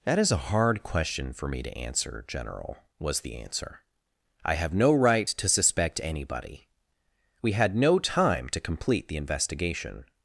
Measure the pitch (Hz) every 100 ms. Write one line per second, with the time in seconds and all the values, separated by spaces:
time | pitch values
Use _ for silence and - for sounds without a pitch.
0 | - 175 196 92 - 107 117 107 - 85
1 | 78 - 65 65 71 65 64 - 60 -
2 | - 55 - - - - - - _ _
3 | 78 71 64 58 50 - - - _ _
4 | _ _ _ _ 82 80 82 90 131 147
5 | 123 113 104 - 98 - 90 - 82 -
6 | 80 76 69 62 - - _ _ _ _
7 | _ _ _ _ 113 104 104 104 143 185
8 | - - 180 76 62 - - 80 - 113
9 | - 78 73 73 - 73 87 - 64 50
10 | - _